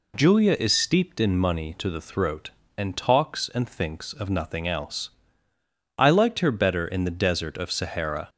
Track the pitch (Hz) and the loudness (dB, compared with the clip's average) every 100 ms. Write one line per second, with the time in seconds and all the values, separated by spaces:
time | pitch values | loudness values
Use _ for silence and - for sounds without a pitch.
0 | _ - 151 214 208 165 110 - - 175 | _ 2 4 6 4 2 2 0 2 0
1 | 185 - 110 92 90 82 80 85 95 82 | 0 0 0 2 2 0 -6 -6 -6 -6
2 | - - 85 76 - _ _ - 98 - | -6 -2 -2 -2 -12 _ _ -6 -6 -2
3 | - 131 151 - - 120 120 - 82 78 | 2 2 2 -6 -6 -4 -6 -4 -6 -6
4 | - - 98 92 78 82 85 80 73 - | -14 -10 -4 -2 -2 -6 -4 -4 -6 -10
5 | - _ _ _ _ _ _ _ _ - | -12 _ _ _ _ _ _ _ _ 2
6 | 135 180 233 233 165 107 95 87 85 95 | 4 6 2 0 -2 2 0 0 -4 -2
7 | 90 87 95 87 80 - 87 - 85 - | -2 0 0 0 -4 -8 -8 -6 -6 -6
8 | 78 76 80 | -4 -6 -8